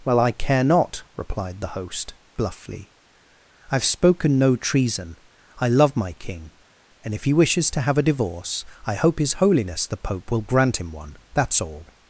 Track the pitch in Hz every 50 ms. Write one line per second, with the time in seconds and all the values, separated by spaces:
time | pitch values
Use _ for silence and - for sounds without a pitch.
0 | - 131 123 120 120 123 113 - - - 139 131 127 139 165 180 135 - - -
1 | - _ _ - - - - 104 95 92 90 98 104 92 - 98 92 87 - -
2 | - - - _ _ _ _ - 113 92 - - - - 98 95 95 _ _ _
3 | _ _ _ _ _ _ _ _ _ _ _ _ _ - 135 131 - - - -
4 | - 180 180 - - 151 139 131 135 135 127 120 - - - 139 131 117 - -
5 | 90 82 82 - _ _ _ _ _ _ - - 127 120 120 131 151 147 - 120
6 | 98 90 82 _ - - 95 82 80 78 _ _ _ _ _ _ _ _ _ _
7 | - 110 107 110 - 135 143 160 165 - - 175 160 - - 160 123 143 139 147
8 | 143 156 147 131 113 87 85 87 - - - - - - - - - - 104 -
9 | - 170 165 - 151 131 - - 190 202 185 139 104 92 85 - - - - -
10 | - - 101 92 - - 120 113 104 - 127 127 131 131 - - 90 82 78 78
11 | 76 73 71 - _ _ - 147 139 - - - 101 80 76 78 85 - _ _
12 | _